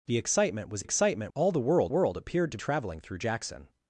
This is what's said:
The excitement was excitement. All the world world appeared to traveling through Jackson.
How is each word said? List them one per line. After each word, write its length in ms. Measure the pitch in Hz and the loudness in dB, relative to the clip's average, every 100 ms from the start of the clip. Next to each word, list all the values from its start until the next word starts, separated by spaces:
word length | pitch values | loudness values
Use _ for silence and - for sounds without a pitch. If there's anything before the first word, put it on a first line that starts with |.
| - | 0
The 100 | 117 | -2
excitement 520 | - - 208 107 95 | 2 2 2 0 -6
was 120 | 104 | -8
excitement. 520 | 78 - 208 104 107 | -4 2 2 0 -6
All 160 | - 180 | 0 2
the 100 | 165 | 2
world 320 | 120 170 95 | 4 4 4
world 300 | 156 147 92 | 2 2 0
appeared 360 | - 170 165 | -4 -2 -2
to 60 | 110 | -4
traveling 440 | - 147 107 80 | -2 -2 -2 -8
through 180 | - 90 | -10 -4
Jackson. 500 | 110 113 - 62 69 _ | -2 -4 -6 -12 -18 _